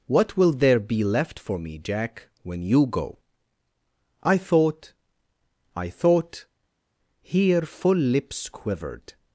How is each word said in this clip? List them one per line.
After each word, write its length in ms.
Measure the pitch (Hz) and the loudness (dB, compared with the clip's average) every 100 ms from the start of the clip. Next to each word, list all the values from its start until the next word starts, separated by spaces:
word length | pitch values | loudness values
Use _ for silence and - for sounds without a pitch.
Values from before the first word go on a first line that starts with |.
| - | 0
"What 280 | 139 220 | 0 0
will 160 | - 180 | 2 2
there 280 | 135 135 120 | 4 2 2
be 240 | 104 113 | 0 -2
left 360 | 104 113 165 - | 0 -2 -4 -10
for 200 | - 92 | -8 -8
me, 180 | 80 78 | -8 -10
Jack, 520 | 78 104 117 - - _ | -6 -6 -6 -10 -20 _
when 220 | 90 87 | -12 -8
you 240 | 90 131 135 | 0 2 2
go? 320 | 95 67 - _ _ _ _ _ _ _ _ _ _ | -2 -8 -12 _ _ _ _ _ _ _ _ _ _
I 140 | - 190 | 0 0
thought 560 | 185 165 156 156 - _ _ _ _ _ _ _ _ | 4 4 4 0 -20 _ _ _ _ _ _ _ _
I 140 | - 90 | -8 -8
thought" 560 | - 170 175 165 - - _ _ _ _ _ _ _ | 0 2 2 -2 -18 -20 _ _ _ _ _ _ _
here 420 | _ 180 196 175 | _ 0 2 0
full 360 | 160 - 180 190 | -2 -2 0 2
lips 480 | 131 131 - - - | 2 0 -4 -14 -14
quivered. 680 | - 107 90 76 58 - _ _ | -10 -8 -6 -8 -12 -18 _ _